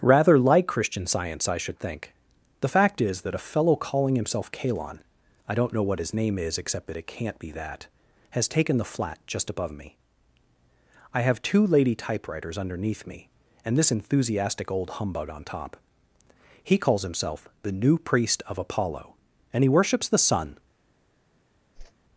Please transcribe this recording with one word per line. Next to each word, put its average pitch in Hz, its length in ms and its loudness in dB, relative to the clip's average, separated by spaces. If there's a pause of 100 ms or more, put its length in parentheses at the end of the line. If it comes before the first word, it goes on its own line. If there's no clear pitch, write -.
Rather 143 380 8
like 147 260 6
Christian 104 400 -4
Science, 85 420 -4
I 87 120 -2
should - 180 -8
think. 78 360 -10 (480)
The 139 60 0
fact 196 340 2
is 95 200 0
that 92 140 -6
a - 100 -8
fellow 160 300 2
calling 135 400 0
himself 110 360 -2
Kalon 85 520 -6 (440)
(I 104 60 -4
don't 120 200 0
know 110 100 0
what 98 160 0
his 82 140 -6
name 107 260 0
is, 82 180 -4
except - 300 -6
that 82 100 -10
it 82 80 -10
can't - 340 -8
be 80 120 -12
that) 76 360 -10 (440)
has - 180 -2
taken 156 300 0
the 107 80 0
flat 85 400 -6
just - 240 -6
above 85 220 -6
me. - 260 -16 (1120)
I 127 80 0
have 123 220 0
two 208 240 4
lady 139 280 4
typewriters 85 600 -6
underneath 95 500 -4
me, - 220 -14 (340)
and 113 140 0
this 156 160 4
enthusiastic 107 760 0
old 92 200 -2
humbug 82 380 -6
on 76 160 -12
top. 76 320 -10 (880)
He 196 140 4
calls 107 240 2
himself 85 480 -6 (120)
the 101 100 -2
New 123 260 2
Priest - 480 0
of 101 100 -8
Apollo, 90 600 -6 (360)
and 120 100 2
he 135 60 6
worships 175 400 2
the - 160 2
sun." 78 360 0 (1600)